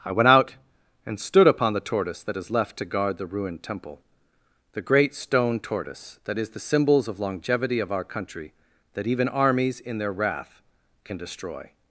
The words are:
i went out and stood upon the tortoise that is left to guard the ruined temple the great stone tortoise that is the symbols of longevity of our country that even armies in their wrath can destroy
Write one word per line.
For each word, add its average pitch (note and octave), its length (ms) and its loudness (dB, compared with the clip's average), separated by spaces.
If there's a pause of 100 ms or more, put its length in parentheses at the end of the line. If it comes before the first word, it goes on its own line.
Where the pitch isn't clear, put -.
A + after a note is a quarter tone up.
i F#2+ 80 -6
went A2 160 6
out C3 280 6 (500)
and A2 140 -6
stood F#3+ 280 6
upon A#2+ 260 2
the G#2 60 -2
tortoise G2+ 440 -4
that G2 140 -8
is F#2 120 -10
left A2 280 -2
to G2+ 80 -6
guard G2 320 -2
the F#2+ 80 -8
ruined F2+ 380 -8
temple E2+ 380 -12 (720)
the G#2+ 80 -6
great C3+ 320 4
stone A#2+ 460 0
tortoise - 680 -8
that G#2 120 -6
is A2 140 -6
the - 80 -14
symbols C#3+ 480 2
of G2 120 -10
longevity A#2 600 -2
of F#2+ 120 -4
our F#2+ 120 -4
country F2 500 -10 (400)
that G#2 140 -6
even B2 200 0
armies C3 520 0
in A#2 180 -8
their G#2 160 -4
wrath F#2 480 -4 (420)
can G2 140 -10
destroy E2 540 -12 (180)